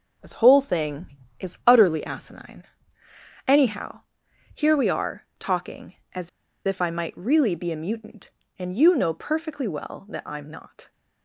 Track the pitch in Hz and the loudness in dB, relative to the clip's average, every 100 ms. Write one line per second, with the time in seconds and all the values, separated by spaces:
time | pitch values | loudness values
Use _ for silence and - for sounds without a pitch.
0 | _ _ 170 - 240 277 277 170 151 147 | _ _ -20 4 6 6 4 -2 -2 -6
1 | 185 - - _ 185 - - 247 190 156 | -12 -18 -20 _ -10 0 4 6 6 2
2 | - 135 - - - - - _ _ _ | -6 -10 -10 -14 -18 -20 -20 _ _ _
3 | _ - - - - 294 247 185 - - | _ -20 -20 -8 2 4 4 0 -10 -14
4 | _ _ _ _ _ - 302 302 226 156 | _ _ _ _ _ -2 2 2 2 0
5 | 87 - _ _ - 180 - - 170 _ | -2 -6 _ _ -2 -2 -2 -14 -16 _
6 | _ 185 170 _ _ _ 196 185 175 170 | _ -8 -8 _ _ _ -6 -2 -4 -4
7 | 165 - 190 311 247 170 170 156 165 226 | -8 -8 0 2 2 -2 -4 -4 -4 -6
8 | - - - _ _ _ 180 190 330 330 | -8 -18 -20 _ _ _ -8 4 4 4
9 | 175 160 - 311 320 - 233 151 - - | 0 -2 -4 -4 -4 -6 -6 -6 -8 -12
10 | 202 160 - 147 143 156 - - - _ | -10 -12 -8 -12 -10 -14 -16 -18 -20 _
11 | _ _ | _ _